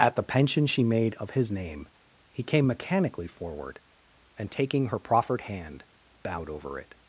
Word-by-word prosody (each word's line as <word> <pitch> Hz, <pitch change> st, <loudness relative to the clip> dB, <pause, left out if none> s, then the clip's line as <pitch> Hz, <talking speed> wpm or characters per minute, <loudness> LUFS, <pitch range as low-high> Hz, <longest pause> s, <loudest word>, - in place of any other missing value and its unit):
At -, -, +6 dB
the -, -, +1 dB
pension 140 Hz, +3 st, +4 dB
she 135 Hz, -2 st, +3 dB
made 115 Hz, -1 st, +3 dB
of 105 Hz, -, -9 dB
his 125 Hz, -2 st, +1 dB
name, 85 Hz, -7 st, -7 dB, 0.4 s
he -, -, -6 dB
came 150 Hz, -3 st, +4 dB
mechanically 130 Hz, -, 0 dB
forward, 85 Hz, -4 st, -11 dB, 0.6 s
and, 105 Hz, -3 st, -7 dB
taking 135 Hz, +1 st, +1 dB
her 115 Hz, -, -2 dB
proffered 120 Hz, +1 st, +2 dB
hand, 90 Hz, -7 st, -10 dB, 0.4 s
bowed 80 Hz, -1 st, -6 dB
over 75 Hz, -1 st, -9 dB
it. -, -, -17 dB
115 Hz, 170 wpm, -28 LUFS, 85-135 Hz, 0.6 s, At